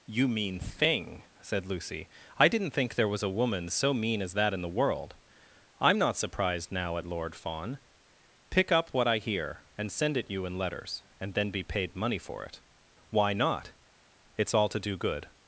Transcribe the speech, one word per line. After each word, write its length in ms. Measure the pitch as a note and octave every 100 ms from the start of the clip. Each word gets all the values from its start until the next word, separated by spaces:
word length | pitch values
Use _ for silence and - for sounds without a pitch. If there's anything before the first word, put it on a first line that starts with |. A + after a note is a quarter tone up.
| -
"You 200 | A2 C3+
mean 320 | A2 G2+ F#2
thing!" 600 | - - D#3 C3 E2 E2 - -
said 260 | - G2+ F#2
Lucy. 420 | F#2 - D#2+ - - - -
"I 80 | D3+
didn't 240 | A3 F#3
think 240 | C#3+ B2
there 160 | - G#2+
was 100 | G2+
a 80 | G2+
woman 400 | F#2+ B2 G2 F2
so 240 | - C#3
mean 260 | C3 A2 A2
as 140 | F#2
that 180 | G2 G#2+
in 120 | F#2+
the 120 | F2
world. 380 | F#2 C3+ D2+ D2 - _ - - - - _
I'm 200 | C#3 G#3+
not 180 | D3 G#2
surprised 540 | G2+ - F#2 F2 -
now 260 | F#2 F2 E2+
at 80 |
Lord 300 | E2+ E2+ E2
Fawn. 420 | D#2 E2 D#2+ F#2 C3 - _ _ _ _ _ _
Pick 220 | F#3 F#3
up 240 | E3 -
what 120 | B2+ A#2+
I 120 | A2
hear, 420 | A2+ F#2+ D2 - - -
and 140 | G#2+
send 260 | - D3+ C#3
it 140 | -
you 120 | G2 F#2
in 100 | F#2
letters, 460 | F#2 - - - - -
and 160 | G2
then 160 | F#2 G#2
be 100 | G2
paid 340 | F2 G#2 F2+
money 220 | F#2 A2+ G2+
for 260 | - G#1+
it!" 180 | G1+ - _ _ _ _ -
"Why 220 | G#2+ G2+
not? 400 | G2+ D3 G#2+ - - _ _ _ _ - -
It's 180 | G#2
all 140 | A2 G#2+
to 100 | G#2+
do 180 | G2+ F#2+
good." 300 | G#2 D2+ - -